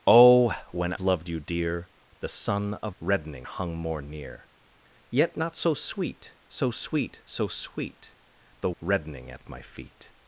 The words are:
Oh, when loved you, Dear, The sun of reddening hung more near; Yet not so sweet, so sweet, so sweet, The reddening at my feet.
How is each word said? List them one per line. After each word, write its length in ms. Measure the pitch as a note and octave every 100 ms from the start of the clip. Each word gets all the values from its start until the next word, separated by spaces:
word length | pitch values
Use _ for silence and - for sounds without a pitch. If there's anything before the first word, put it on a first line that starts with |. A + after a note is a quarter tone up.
| -
Oh, 480 | A#2 B2 B2 A#2+ - -
when 240 | F2 F2 -
loved 280 | F#2 F2+ E2+
you, 100 | E2
Dear, 500 | D2+ E2+ E2+ E2+ F2 _ _ _
The 80 | D#2+
sun 460 | - - G2+ G2+ G2
of 140 | G#2 F2+
reddening 480 | E2+ G2 D#2 C2+
hung 340 | B1+ - F2+ E2
more 260 | E2 D#2
near; 440 | C#2+ D2+ C2+ A#1+ - _ _ _ _ _ _
Yet 280 | B2 E3+ -
not 200 | E3 -
so 160 | E3+
sweet, 640 | D3+ - - F3 - - - _
so 220 | - B2+
sweet, 520 | - - D#3 A#2 -
so 240 | - - G#2
sweet, 680 | - - - A2+ - - _ _ _ _ _
The 100 | F#2 F2
reddening 480 | E2 G2 D#2 C2+ B1+
at 200 | B1+ -
my 120 | B1+
feet. 520 | - - C2 _ - _